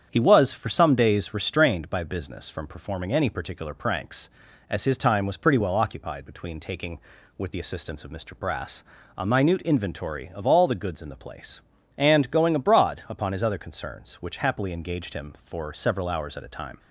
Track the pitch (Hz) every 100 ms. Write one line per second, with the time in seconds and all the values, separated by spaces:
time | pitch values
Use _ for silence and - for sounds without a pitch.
0 | _ 123 131 202 135 - 113 - 165 123
1 | 113 104 - 104 - 156 156 90 78 92
2 | 82 92 67 57 - - 78 - - 95
3 | 90 143 139 - - - 78 73 120 85
4 | 67 - - _ - - _ 107 135 131
5 | 131 104 98 - 160 135 98 98 110 -
6 | - 71 69 - 87 80 - 90 87 80
7 | - - _ - 95 90 - 87 - 76
8 | 71 78 - - 95 71 67 - - -
9 | - - 98 127 147 185 - 143 98 80
10 | 85 73 71 - 104 165 175 101 95 80
11 | 78 65 - 50 - - _ _ _ -
12 | 143 156 127 160 165 151 156 214 95 73
13 | - 107 98 95 113 95 85 - 73 52
14 | - - 87 - 139 127 98 85 80 87
15 | - 78 73 - - 85 76 - 123 95
16 | 90 82 73 71 - - 69 - _